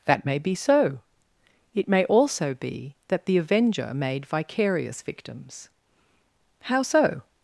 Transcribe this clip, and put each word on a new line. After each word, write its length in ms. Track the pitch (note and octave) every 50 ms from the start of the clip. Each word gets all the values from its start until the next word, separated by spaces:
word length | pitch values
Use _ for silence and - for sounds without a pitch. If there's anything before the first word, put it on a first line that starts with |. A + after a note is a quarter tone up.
| _
"That 200 | - C#3 A2 -
may 140 | C#3 C#3 C#3+
be 160 | D3 F#3 F#3
so; 440 | - - - C#4 D4 C4 C#3+ C3+ B2 _ _ _ _ _ _ _ _ _ _ _ _ _ _ _
it 140 | G#3 F#3
may 180 | - G3 F#3+ F#3
also 480 | - G3+ A#3 C#4+ C#4 - - E3 C#3+ C3
be 420 | - - B2 A#2+ A#2+ B2 C#3 - _ _
that 180 | - F#3+ F3+ _
the 120 | - F#3
avenger 560 | F3+ D#3+ D#3 G3+ A3 A#3+ A#3 G3+ - B2 A2+ B2+
made 320 | C#3 C#3 C3 C3 C#3 C#3
vicarious 760 | - - D#3 E3 - - - G#3 G3+ F#3 D#3+ B2+ A2+ - -
victims." 680 | - - - - _ - A#2 - C3+ C3 - - - _ _ _ _ _ _ _ _ _ _ _ _ _ _ _ _ _ _ _
"How 220 | - - B3+ C4+
so?" 400 | B3+ - - D#4 C4+ - - C3 - _ _ _